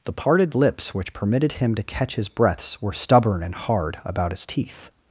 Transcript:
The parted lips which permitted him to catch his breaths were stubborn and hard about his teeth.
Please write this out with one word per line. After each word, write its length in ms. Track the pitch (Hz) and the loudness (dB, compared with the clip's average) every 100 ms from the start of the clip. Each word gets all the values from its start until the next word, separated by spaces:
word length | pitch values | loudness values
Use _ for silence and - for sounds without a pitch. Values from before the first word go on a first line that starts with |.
The 80 | - | -8
parted 400 | - 143 175 180 | -4 2 4 4
lips 400 | 131 135 - - | 4 2 2 -6
which 200 | 98 90 | -4 -6
permitted 400 | - 101 123 151 | -4 0 2 0
him 200 | - 123 | 0 0
to 80 | 110 | 0
catch 320 | - - 127 | -4 -4 -4
his 140 | - 101 | -2 -6
breaths 520 | - 113 85 - - | 2 2 2 -6 -6
were 120 | 104 | -6
stubborn 480 | - - 123 113 90 | -6 6 6 6 -2
and 140 | 87 | -4
hard 420 | 85 - 107 78 - | -8 -2 0 -2 -6
about 260 | - 101 92 | -6 -2 -2
his 140 | 92 | -4
teeth. 460 | - - - - - _ _ | -6 -6 -6 -10 -20 _ _